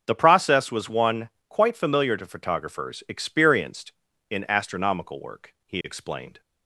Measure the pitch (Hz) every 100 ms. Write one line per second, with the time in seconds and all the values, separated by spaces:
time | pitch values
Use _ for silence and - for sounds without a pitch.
0 | - 117 160 185 - 135 - 117 - 113
1 | 113 113 113 _ _ - 226 226 160 143
2 | 139 104 92 - 92 82 76 - 65 -
3 | - - - - 160 123 73 - - _
4 | _ _ _ 101 101 104 - 92 98 92
5 | - 69 65 50 - _ _ 95 73 -
6 | - 71 65 - _ _